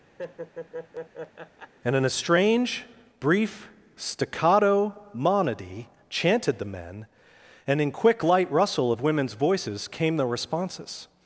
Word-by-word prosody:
And 120 +2 0
in 135 0 +2
a - - +2
strange, 225 - +2 0.4
brief, 205 +8 0 0.3
staccato 205 0 +1
monody 115 - -2 0.2
chanted 225 +8 +1
the - - -8
men, 95 +2 -13 0.6
and 140 +2 +1
in 145 -2 -1
quick, 230 -7 +2
light 180 +2 +3
rustle 195 -12 +2
of 115 0 -1
women's 145 -6 0
voices 125 - -1
came 160 0 -2
the 135 - +1
responses. 160 +9 -6
160 Hz, 110 wpm, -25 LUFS, 120-200 Hz, 0.6 s, light